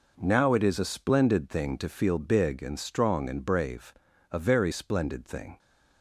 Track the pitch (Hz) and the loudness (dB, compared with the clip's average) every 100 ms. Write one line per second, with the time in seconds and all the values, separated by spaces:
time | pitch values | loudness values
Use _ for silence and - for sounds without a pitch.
0 | _ - 90 113 139 117 101 95 92 - | _ -6 2 2 4 4 2 0 -4 -4
1 | - 135 131 98 71 82 73 67 85 - | 2 4 4 2 0 -4 -2 -4 -6 -2
2 | 101 85 76 110 82 65 65 73 - - | 0 0 2 2 2 -2 -8 -8 -6 0
3 | 113 85 65 69 67 92 71 60 - _ | 0 0 -2 -4 -2 -2 -2 -8 -16 _
4 | _ _ _ 85 85 127 90 - - 101 | _ _ _ -4 2 2 2 -2 -4 -2
5 | 73 64 - 60 - 85 _ _ _ _ | -2 -6 -10 -12 -12 -18 _ _ _ _